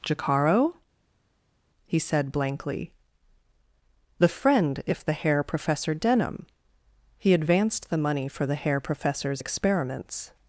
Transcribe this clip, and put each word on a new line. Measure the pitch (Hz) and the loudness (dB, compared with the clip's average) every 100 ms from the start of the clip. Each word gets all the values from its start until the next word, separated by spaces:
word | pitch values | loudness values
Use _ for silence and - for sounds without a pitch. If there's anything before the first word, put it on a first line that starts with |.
"Jacaro?" | - 151 - 139 151 202 311 - _ _ _ _ _ _ _ _ _ _ | -2 -2 0 2 4 4 2 -2 _ _ _ _ _ _ _ _ _ _
he | _ 160 | _ -2
said | - 151 139 | 0 0 0
blankly. | 143 139 139 147 - - _ _ _ _ _ _ _ _ _ _ _ _ _ | -2 -2 -4 -6 -6 -8 _ _ _ _ _ _ _ _ _ _ _ _ _
"The | 175 | 2
friend | - 269 269 151 135 | 4 2 4 2 -2
if | - 165 | -4 -4
the | - | -4
Herr | 147 156 147 | -2 0 0
Professor | 143 156 - 151 - | 0 -4 -2 -2 -2
Denham. | 156 226 240 156 - - _ _ _ _ _ _ _ | -2 2 2 0 -6 -16 _ _ _ _ _ _ _
He | 196 | 4
advanced | 175 156 180 220 - - | 4 4 2 2 -4 -4
the | 160 | -2
money | 147 143 135 | 0 -2 -4
for | - | -4
the | 139 | -2
Herr | 143 151 139 | 0 0 -2
Professor's | - 147 147 - 139 139 | -2 -2 -2 -4 -6 -6
experiments." | - - 196 196 131 131 - - - _ | -6 -2 2 2 0 -6 -10 -14 -14 _